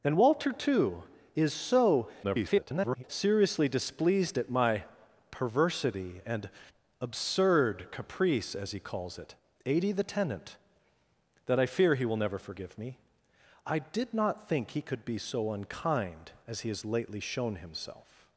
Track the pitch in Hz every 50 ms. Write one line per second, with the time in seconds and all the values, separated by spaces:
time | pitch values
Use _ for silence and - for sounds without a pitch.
0 | - 143 151 175 233 277 311 - - 277 233 - - 285 277 226 143 98 87 85
1 | - - - - - _ _ 156 160 147 - - - - 247 254 247 214 160 127
2 | 110 - - - - 101 95 110 98 - - 101 - - 127 175 196 - - -
3 | 127 - - - - 202 214 214 202 180 - - 151 135 117 123 - - - -
4 | 160 170 196 196 180 151 - 127 117 - 120 127 123 117 110 101 87 - - -
5 | - _ _ _ _ _ - - 131 120 107 135 160 180 - - - 127 98 98
6 | 92 90 90 90 - 110 117 107 104 98 - - - - _ _ _ _ _ _
7 | 127 123 113 - - - - - 190 190 180 156 135 113 98 90 92 - - -
8 | - - - - 185 185 147 113 - - - 101 101 - 104 95 - - - 98
9 | 90 90 - - 78 - - _ _ _ _ _ _ 123 143 165 180 202 202 190
10 | 196 - - 202 202 147 104 80 - - - - _ _ _ _ _ _ _ _
11 | _ _ _ _ _ _ _ _ _ - 127 127 131 123 - - 190 175 147 127
12 | 127 113 110 110 107 101 98 95 - - 95 92 92 87 - - 110 127 127 _
13 | _ _ _ _ _ _ _ _ _ - - - _ - 156 156 143 - - 208
14 | 254 - - 220 214 208 - - - - 170 139 110 - - 151 - - 135 113
15 | - - 117 104 - - - 120 107 107 107 101 101 - - - - 165 156 127
16 | 101 90 82 78 82 - - - _ - 117 - - 113 104 92 - 107 113 117
17 | 113 - 104 101 - - - 131 123 113 104 87 85 85 80 - - - - -
18 | - _ _ - _ _ _